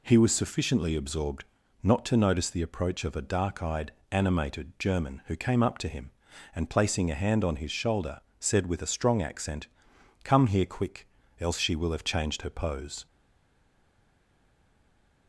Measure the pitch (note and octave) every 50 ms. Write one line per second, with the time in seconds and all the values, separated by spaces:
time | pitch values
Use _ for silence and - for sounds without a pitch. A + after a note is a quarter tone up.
0 | _ - B2 A2+ A2+ A2 - - G2+ - - - C3+ - C3+ G#2 D#2+ E2 D#2+ D#2
1 | C#2 C#2 - E2 D2+ D2 C#2 - - _ _ _ _ _ _ _ - F#2 A#2+ -
2 | - - C3 A#2 G#2+ G2 F#2 F2 - - - F2+ E2+ D#2+ - - F2+ F2+ F2+ -
3 | - E2+ - D#2+ C#2 - F#2+ F2+ F#2+ G2 - - F#2 D#2+ D#2+ D#2 D2+ - - _
4 | _ _ - G2 G2 F#2+ F2+ E2 D2 C#2 - D#2 C#2+ D#2 - _ - G2+ F#2+ F2+
5 | D#2 C#2 C2+ C#2 - - E2 - - C3 B2+ A#2+ A#2 - - - - D#2+ D#2 D2
6 | B1+ C2 _ _ _ _ - - - - - F2+ D#2+ - - G#2+ G#2 G2+ - -
7 | F#2 E2+ D#2 C#2+ F#2+ G#2 A2 A2 G2 F2 D#2 D#2+ E2 D2 - - - A#2 A2 G#2
8 | E2 C2+ D2 - _ _ _ _ - - - G2+ F2+ F2 F2 D#2+ - - - -
9 | - B2 A#2+ A2 E2 C#2 - - - - D2+ D2+ - _ _ _ _ - _ -
10 | - _ _ _ _ - C3+ C#3 C3+ A2 G2 F#2+ F2 - - - G2 - - -
11 | - _ _ _ _ _ _ - E2+ E2+ E2 - - - F2 D2+ E2+ E2 D#2+ D#2
12 | - - - E2+ D#2 D2+ C#2+ - - - - - E2+ D#2+ C#2+ C#2 C#2+ D2 - -
13 | - _ _ _ _ _ _ _ _ _ _ _ _ _ _ _ _ _ _ _
14 | _ _ _ _ _ _ _ _ _ _ _ _ _ _ _ _ _ _ _ _
15 | _ _ _ _ _